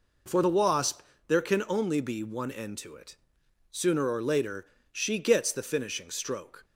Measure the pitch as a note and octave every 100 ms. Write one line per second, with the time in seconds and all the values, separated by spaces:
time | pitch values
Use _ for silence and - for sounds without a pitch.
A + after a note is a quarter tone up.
0 | _ _ - F3+ F3+ F3+ G#3 D3+ C3+ -
1 | _ _ - E3 E3 G3 G#3+ G3 G#3 D3+
2 | B2+ A2 A2 A2+ B2+ B2 A2 G#2 F2+ D2
3 | - - _ _ _ _ _ - F3+ D#3
4 | C3 A#2 A#2+ D3+ A2 G2 - _ _ -
5 | - G#3+ D#3+ G#3 - C3+ - D3 A2+ -
6 | F2 - - A2+ - - _